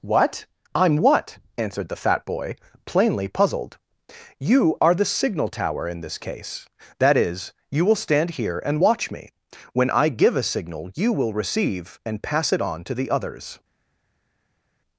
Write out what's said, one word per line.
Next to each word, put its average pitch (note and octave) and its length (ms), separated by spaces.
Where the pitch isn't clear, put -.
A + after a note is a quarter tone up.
"What? A2+ 440
I'm D#3+ 240
what?" B3 400
answered G2+ 300
the - 120
fat - 240
boy, E2 300
plainly E3 400
puzzled. G2+ 500
"You F3+ 420
are F3 140
the F#3+ 100
signal F3+ 420
tower E2 400
in E2+ 140
this D#2+ 160
case. - 500
That C3+ 200
is, F#2 360
you D3+ 160
will G#3 160
stand D#3+ 300
here F#2 340
and D3+ 160
watch G#3+ 320
me. D2 200
When B2 180
I C3 160
give D#3+ 300
a B2 60
signal F2 520
you G#3+ 160
will C3 220
receive G2+ 720
and A2 180
pass D3+ 300
it E3+ 80
on E2+ 240
to B2 100
the B2+ 160
others." F#2+ 480